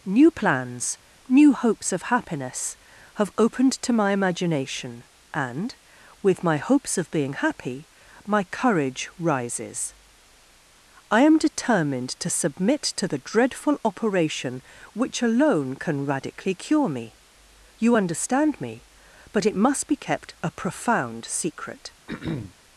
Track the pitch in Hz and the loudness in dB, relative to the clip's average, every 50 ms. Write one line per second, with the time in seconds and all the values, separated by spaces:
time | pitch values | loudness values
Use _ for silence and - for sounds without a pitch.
0 | _ 190 190 240 302 339 - - 214 185 143 131 127 123 123 123 - - - _ | _ 2 6 6 6 6 6 4 0 0 0 0 -4 -8 -8 -6 -6 -6 -6 _
1 | _ _ _ _ _ - 254 277 302 294 247 - - 233 196 - - - 196 175 | _ _ _ _ _ 4 6 8 8 8 8 6 2 0 0 0 -2 -4 -4 -4
2 | - - 240 240 - - 175 143 135 131 - - - - - _ - - - - | -2 0 0 0 0 -4 -8 -8 -8 -8 -8 -8 -8 -8 -10 _ -20 -20 -20 -20
3 | - - _ - 208 185 - - 220 233 - - 254 269 - - - - 240 220 | -20 -16 _ -2 -2 -2 2 2 2 2 2 2 2 2 2 0 -2 0 0 2
4 | 202 196 202 196 196 185 175 - 185 170 160 139 135 127 - - - 127 117 117 | 2 2 2 2 2 0 0 0 0 0 0 0 -2 -4 -8 -10 -10 -12 -14 -14
5 | - _ _ _ _ _ - 156 139 123 120 143 196 254 - _ _ - - - | -18 _ _ _ _ _ -4 -4 -4 -4 -4 -6 -8 -8 -10 _ _ -20 -20 -20
6 | - - - _ - 196 175 - - 170 156 147 - - 262 285 - - - 196 | -20 -20 -18 _ 2 2 2 2 2 0 0 0 2 2 2 2 2 -2 -4 -4
7 | 175 - - 160 139 131 139 - - 320 - - - 143 123 135 156 _ _ _ | -4 -2 -2 -2 -2 -2 -4 -2 -2 -2 -4 -4 -10 -10 -10 -10 -14 _ _ _
8 | - - - - - 202 208 208 185 _ - - - 254 208 165 139 131 127 - | -20 -20 -20 -18 -4 0 0 0 0 _ -6 0 0 2 2 2 0 0 -4 -6
9 | - - - - 165 165 147 131 120 120 - - 113 101 101 - - - - - | -12 -12 -10 -4 -2 0 0 0 -2 -6 -8 -10 -10 -10 -8 -8 -8 -8 -10 -16
10 | _ _ _ _ _ _ _ _ _ _ _ _ _ _ _ _ _ _ _ - | _ _ _ _ _ _ _ _ _ _ _ _ _ _ _ _ _ _ _ -20
11 | _ _ 208 220 277 311 320 311 - 302 _ - - - 233 185 156 143 135 123 | _ _ 4 4 6 6 6 6 4 0 _ -2 0 2 2 2 2 0 -2 -4
12 | 123 127 - _ - 175 - - - 165 143 - 180 202 208 - - - - - | -6 -8 -8 _ -6 -4 -4 -2 -2 -2 -2 0 0 0 0 0 -2 -6 -4 -4
13 | 208 175 - 151 _ - - 214 247 262 - - - 302 285 - - 226 185 - | -4 -4 -4 -6 _ -2 2 2 2 2 0 -2 -2 -2 -2 0 -2 -4 -2 0
14 | 226 220 190 185 160 151 - - - 131 123 131 - - - - - - _ 202 | -4 0 2 2 0 0 -2 -6 -6 -8 -8 -10 -14 -18 -20 -20 -20 -14 _ -4
15 | 233 233 - - 247 233 226 240 302 311 226 156 139 127 135 - - - 147 139 | -4 -4 -2 -2 0 2 2 4 4 4 4 2 0 -2 -6 -6 -4 -4 -4 -2
16 | 139 139 139 135 - 123 - - - 190 185 - - - 302 302 285 202 139 120 | -2 -2 -4 -4 -6 -10 -12 -6 -4 -4 -4 -4 -2 0 2 2 2 0 -2 -6
17 | 113 113 - _ _ _ _ _ - _ _ - - - _ _ 220 233 240 226 | -10 -12 -16 _ _ _ _ _ -20 _ _ -20 -20 -20 _ _ 2 4 4 4
18 | 196 170 165 - - - 254 277 311 302 269 - 151 120 110 120 - _ _ - | 2 0 -2 -6 -4 -2 0 2 2 0 0 -4 -8 -10 -10 -14 -18 _ _ -20
19 | - - - - - - - 220 175 214 165 185 214 277 277 - - - 302 - | -20 -20 -20 -20 -20 -4 -2 0 0 0 2 2 2 2 2 0 -2 -4 -4 -4
20 | - - 147 - - - - _ - 165 - - - 185 - - - - 226 185 | -2 -4 -4 -4 -4 -16 -12 _ -8 -6 -6 -6 -8 -8 -8 -4 -2 0 0 0
21 | 135 117 113 117 113 - - - - 165 - - - 131 110 - _ - _ _ | 0 -4 -8 -12 -10 -8 -8 -6 -6 -6 -8 -8 -14 -14 -14 -14 _ -20 _ _
22 | _ - 233 - - - 160 131 104 90 - _ _ _ _ | _ -14 -14 -10 -8 -8 -8 -8 -10 -12 -16 _ _ _ _